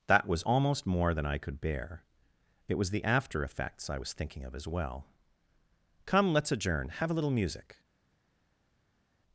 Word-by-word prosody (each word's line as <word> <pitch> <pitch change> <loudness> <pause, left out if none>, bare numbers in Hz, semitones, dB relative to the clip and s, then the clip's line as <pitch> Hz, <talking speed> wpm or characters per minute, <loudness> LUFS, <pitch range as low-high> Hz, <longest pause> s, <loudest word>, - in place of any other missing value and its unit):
That - - +7
was 85 0 0
almost 135 +4 +3
more 85 -2 +3
than 75 -2 -2
I 70 0 -1
could 70 0 -9
bear; 75 -5 -5 0.6
it - - 0
was 100 -2 0
the 105 - -1
after 115 - +2
effects 70 - -6
I - - -4
was - - -6
thinking 75 -2 -8
of 65 - -12
as 70 +4 -9
well. 75 -6 -5 1.0
"Come, 190 -1 +5
let's 150 0 +3
adjourn 85 - 0
have 165 +1 -2
a - - +1
little 155 -3 +1
music." 105 - -2
90 Hz, 165 wpm, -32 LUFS, -, 1.0 s, That